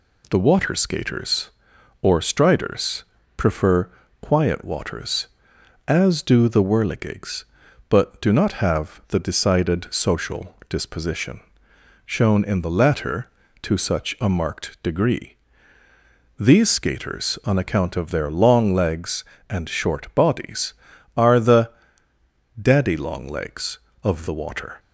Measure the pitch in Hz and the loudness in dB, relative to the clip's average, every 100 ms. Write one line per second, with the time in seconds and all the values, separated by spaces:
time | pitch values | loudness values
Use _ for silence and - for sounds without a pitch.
0 | _ _ _ 98 107 185 - - - - | _ _ _ 0 4 2 0 -6 -4 -4
1 | - - - - - _ _ _ _ _ | -6 -8 -6 -6 -8 _ _ _ _ _
2 | 95 85 - - 160 170 - - - - | 2 2 0 2 4 2 -2 -8 -8 -8
3 | _ _ _ - 110 - 98 90 90 _ | _ _ _ -2 -2 2 2 2 0 _
4 | _ _ - 151 139 76 - 78 - 57 | _ _ 0 0 2 -2 -6 -10 -8 -12
5 | - - - _ _ _ _ _ - 160 | -6 -6 -8 _ _ _ _ _ 0 2
6 | 190 160 - 123 117 110 98 110 101 - | 4 2 2 4 6 4 2 2 0 -4
7 | - - - - - _ _ _ _ 104 | -10 -12 -12 -12 -14 _ _ _ _ 2
8 | - - - 113 202 - 90 78 78 - | 2 -2 2 2 2 0 0 0 -4 -14
9 | _ 98 90 - 104 92 87 87 - - | _ -4 -2 -2 2 2 2 -2 -4 -2
10 | - 85 - - 90 _ - - - 85 | 0 0 -2 -10 -12 _ -8 -8 -6 -6
11 | 82 76 - - _ _ _ _ _ _ | -6 -6 -8 -12 _ _ _ _ _ _
12 | - - 113 104 101 95 82 87 135 139 | -12 0 4 4 2 -2 -2 2 2 2
13 | - 80 - _ _ _ - 98 - 85 | -4 -8 -10 _ _ _ -4 -2 0 -4
14 | - - 104 90 78 - - - 87 82 | -4 -4 0 0 -2 -6 -16 -8 -6 -2
15 | 117 107 - _ _ _ _ _ _ _ | -2 -2 -6 _ _ _ _ _ _ _
16 | _ _ _ _ 104 185 226 - 82 67 | _ _ _ _ 4 6 4 0 -4 -6
17 | - - - - - 95 90 104 87 - | -10 -8 -8 -6 -2 -2 0 -2 0 -4
18 | 80 85 73 82 117 123 107 92 85 82 | -4 -4 -2 2 4 4 2 2 0 -2
19 | 85 - - _ _ 95 80 - - 76 | -8 -10 -12 _ _ -8 -6 -4 -4 -4
20 | - - 160 - - - - _ _ - | -4 0 0 0 -10 -10 -10 _ _ -20
21 | _ - 117 123 113 117 113 _ _ _ | _ 2 4 4 6 4 4 _ _ _
22 | _ _ _ _ _ 113 113 139 120 78 | _ _ _ _ _ -2 2 4 2 -2
23 | 71 67 67 73 - - - - _ _ | -4 -8 -8 -10 -10 -10 -10 -12 _ _
24 | 107 80 80 78 76 - - - _ | -2 -2 -4 -6 -8 -10 -14 -18 _